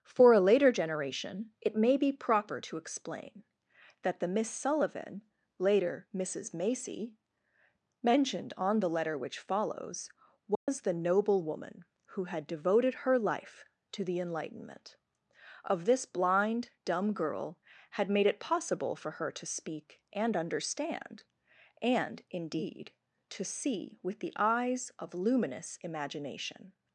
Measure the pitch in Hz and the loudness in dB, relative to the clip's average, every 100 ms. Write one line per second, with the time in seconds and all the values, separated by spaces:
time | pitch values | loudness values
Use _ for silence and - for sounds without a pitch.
0 | _ - 247 220 185 254 277 208 160 156 | _ 8 10 10 8 8 6 4 -2 -2
1 | 139 - - 185 220 _ - 220 226 269 | -4 -6 -8 -8 -12 _ -2 2 4 4
2 | 277 277 - 214 208 127 - 160 - - | 2 0 0 0 0 -10 -8 -10 -10 -14
3 | - 151 - 190 _ _ _ _ - _ | -10 -10 -12 -20 _ _ _ _ -20 _
4 | 185 175 175 202 226 - 269 302 202 - | -4 -2 -2 0 -2 -4 0 2 0 -2
5 | - 196 _ _ _ _ 190 202 175 147 | -12 -14 _ _ _ _ 4 4 2 -4
6 | - 185 185 - - 165 190 254 - - | -8 -6 -4 -6 -8 -2 -2 -2 -6 -8
7 | 226 _ _ _ _ _ _ _ _ _ | -10 _ _ _ _ _ _ _ _ _
8 | 233 269 262 180 135 - 185 220 185 165 | 2 4 2 -2 -8 -4 0 2 2 0
9 | 160 151 120 - - 190 185 - - 180 | -2 -4 -6 -10 -4 -2 -2 -6 -10 -10
10 | - _ _ _ - 202 - 269 202 170 | -14 _ _ _ -4 -4 -2 -4 -4 -2
11 | 170 185 208 196 156 - - - - _ | 2 4 4 2 0 -6 -10 -16 -20 _
12 | _ - 180 175 147 165 170 214 254 - | _ -8 -6 -6 -6 -2 4 4 4 0
13 | 262 262 196 147 - - - _ _ - | 2 2 2 -2 -8 -20 -20 _ _ -6
14 | 185 175 175 165 - - - - - - | -4 -2 -4 -6 -6 -10 -16 -18 -20 -20
15 | _ _ _ _ - - - 185 175 254 | _ _ _ _ -20 -16 -2 0 2 2
16 | - 175 180 190 214 233 240 _ - 175 | 0 0 4 4 2 -2 -6 _ -2 0
17 | 208 202 156 95 147 170 _ - - - | 0 0 -2 -2 -8 -10 _ -20 -10 -4
18 | 196 202 202 - - 339 - 185 123 151 | 0 4 4 2 -2 -2 0 -2 -2 -4
19 | 156 - 151 - - - - 156 _ - | -8 -6 -6 -6 -10 -10 -8 -10 _ -20
20 | _ 202 226 190 165 151 - - 311 - | _ -4 -2 -2 -2 -4 -4 -6 -6 -6
21 | - 202 _ _ _ _ _ _ 233 240 | -10 -18 _ _ _ _ _ _ 0 0
22 | 151 - - 180 165 160 151 - - _ | 0 -8 -10 -8 -6 -4 -6 -8 -18 _
23 | _ _ _ - 190 - 294 202 - - | _ _ _ -10 -8 -4 -4 -4 -8 -10
24 | 180 214 - - 214 233 247 254 - - | -10 -6 -8 0 0 2 0 -2 -6 -12
25 | 170 180 202 254 156 117 - - 175 156 | -10 -2 2 2 0 -4 -12 -12 -10 -8
26 | 143 156 143 - - - 185 _ _ | -6 -6 -8 -8 -12 -12 -20 _ _